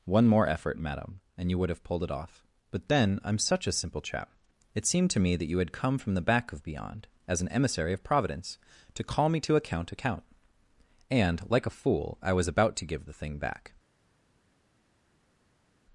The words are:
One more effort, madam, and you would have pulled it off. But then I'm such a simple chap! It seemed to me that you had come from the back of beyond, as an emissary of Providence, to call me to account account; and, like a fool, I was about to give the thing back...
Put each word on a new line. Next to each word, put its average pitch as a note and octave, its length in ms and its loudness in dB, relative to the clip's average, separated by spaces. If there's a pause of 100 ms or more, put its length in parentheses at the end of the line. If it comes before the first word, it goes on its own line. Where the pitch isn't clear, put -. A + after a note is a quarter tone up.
One A2 220 6
more G#2+ 200 6
effort, D2+ 320 -2
madam, D2+ 400 -8 (180)
and F2+ 140 -2
you F2+ 80 0
would F#2 100 2
have E2+ 140 -6
pulled F2 200 -4
it D#2+ 80 -4
off. C#2+ 320 -10 (280)
But - 180 -8
then G#2+ 340 4
I'm G#2 140 -2
such - 300 -2
a G2 40 0
simple - 300 -6
chap! - 300 -8 (420)
It A2 120 -4
seemed F3+ 260 2
to - 80 2
me F2+ 160 4
that D#2 140 -4
you F2+ 100 0
had F2+ 120 0
come C3+ 260 -2
from G2+ 180 -2
the F2+ 60 0
back A#2 300 2
of D#2 120 -12
beyond, C#2+ 440 -10 (200)
as F2 140 0
an F2+ 80 -2
emissary F#2+ 440 0
of F#2+ 100 -6
Providence, G2 540 -2 (360)
to - 100 -8
call D3+ 240 0
me D#3+ 140 0
to D3+ 140 2
account F2 360 0
account; - 320 -4 (880)
and, F#2 400 4
like A#2 160 4
a - 100 -4
fool, E2+ 460 0
I F#2+ 100 0
was F2+ 160 4
about G#2+ 300 2
to E2+ 80 -8
give D2+ 180 -6
the D#2 100 -16
thing D2 260 -8
back... - 340 -8 (2250)